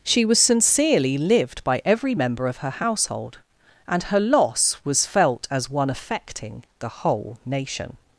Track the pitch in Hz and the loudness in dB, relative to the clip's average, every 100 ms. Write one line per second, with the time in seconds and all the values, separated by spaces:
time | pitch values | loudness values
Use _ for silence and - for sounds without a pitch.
0 | - 247 220 226 - 233 - 247 311 220 | 2 2 4 4 4 4 4 4 4 4
1 | 131 139 160 226 127 - - 127 - 226 | 2 0 2 2 2 -4 -2 -2 0 0
2 | 269 220 123 120 127 123 135 - 226 220 | 0 0 -2 0 -4 -4 -8 -4 -4 -2
3 | - 110 117 - _ _ _ _ - 180 | -4 -6 -10 -16 _ _ _ _ -4 -4
4 | - 202 208 285 123 113 - - 143 139 | 0 0 4 4 2 0 -2 -2 -2 -2
5 | - 202 160 120 - 139 123 143 135 123 | 0 2 2 0 -4 -6 -4 -2 -2 -4
6 | - 226 - - 110 120 - _ 117 - | -6 -8 -8 -14 -12 -14 -18 _ -12 -4
7 | 170 110 104 117 127 135 135 - - - | -2 -2 -4 -12 -6 -6 -6 -8 -10 -14
8 | _ | _